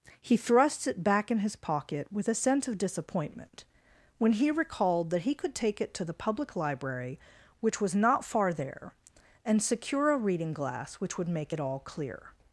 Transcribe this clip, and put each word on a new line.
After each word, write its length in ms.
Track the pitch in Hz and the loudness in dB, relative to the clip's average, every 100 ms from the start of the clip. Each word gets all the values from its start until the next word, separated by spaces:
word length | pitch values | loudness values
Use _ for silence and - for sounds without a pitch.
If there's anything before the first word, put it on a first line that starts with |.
| - - | -20 -20
He 160 | - 233 | 2 2
thrusts 500 | - 240 294 - 277 | 6 6 6 2 -4
it 160 | 196 | 0
back 280 | 190 202 208 | 4 2 2
in 80 | 233 | 0
his 160 | 208 | -2
pocket 520 | - - 147 - 147 143 | -4 -2 -4 -2 -8 -6
with 160 | 202 202 | -4 -2
a 80 | |
sense 320 | 226 262 277 262 | 2 2 2 0
of 100 | 202 | -2
disappointment, 880 | 190 - 156 180 151 - - - - _ _ _ _ _ | -2 -2 -4 -4 -4 -8 -18 -20 -20 _ _ _ _ _
when 160 | 226 | 2
he 180 | 214 294 | 4 2
recalled 580 | 311 320 - 190 170 170 | 2 -2 2 2 2 0
that 140 | 175 | 0
he 100 | 196 | 0
could 220 | 294 359 | -2 -4
take 260 | - 220 208 | -2 -2 -2
it 120 | - | -6
to 100 | - | -4
the 80 | 170 | -8
Public 420 | 165 - 214 294 | -4 -4 -2 -4
Library 640 | 180 151 135 135 127 127 131 - - - _ | -2 -2 -2 -6 -6 -8 -12 -18 -20 -20 _
which 200 | 226 - | -2 0
was 160 | 202 | 0
not 300 | 196 226 269 | 4 4 2
far 280 | - 226 190 | 0 0 2
there 400 | 160 135 - - _ - _ _ _ | 0 -6 -8 -16 _ -20 _ _ _
and 160 | - 214 | 0 2
secure 500 | - 226 - 277 294 | 2 -2 0 2 2
a 60 | 285 | 2
reading 360 | 208 175 165 | 2 0 -2
glass 420 | 156 135 120 135 | -4 -4 -4 -10
which 220 | - 185 - | -8 -6 -4
would 100 | 175 | -2
make 280 | 165 151 | -4 -4
it 80 | 156 | -4
all 200 | 139 135 | -4 -6
clear. 520 | - - 135 92 - _ _ | -8 -8 -6 -8 -14 _ _